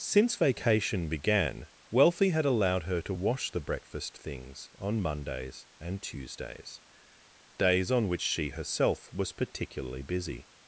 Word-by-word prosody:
Since 235 +4 +5
vacation 110 - +2
began, 85 +7 +1 0.2
Wealthy 170 - +6
had 160 -3 +2
allowed 100 - +3
her 90 -1 -2
to 100 - -4
wash 100 +8 -1
the 90 - -2
breakfast 75 - -6
things 65 0 -10
on 105 +2 -1
Mondays 70 -6 -5
and 90 +6 -7
Tuesdays, 70 -3 -9 0.8
days 90 +3 +4
on 120 -5 +3
which 90 -2 -1
she 75 - 0
herself 80 +2 0
was - - -2
particularly 65 +1 -5
busy. 90 +3 -5
90 Hz, 135 wpm, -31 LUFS, 75-115 Hz, 0.8 s, Wealthy